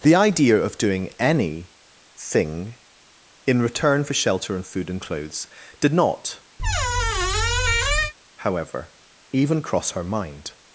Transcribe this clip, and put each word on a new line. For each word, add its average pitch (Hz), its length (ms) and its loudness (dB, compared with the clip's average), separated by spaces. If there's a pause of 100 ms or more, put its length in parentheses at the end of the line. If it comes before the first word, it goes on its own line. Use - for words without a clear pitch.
The 156 140 8
idea 165 420 6
of 95 220 -2
doing 95 400 0
any 98 540 0 (440)
thing 90 600 -4 (680)
in 123 160 2
return 143 420 0
for 143 120 -6
shelter 98 400 -2
and 92 100 -6
food 90 240 -6
and 92 100 -6
clothes, 78 500 -8 (340)
did 147 100 4
not, 151 480 0 (2000)
however, 170 540 -6 (400)
even 143 300 0
cross - 300 -2
her 90 120 -6
mind. 85 480 -6 (240)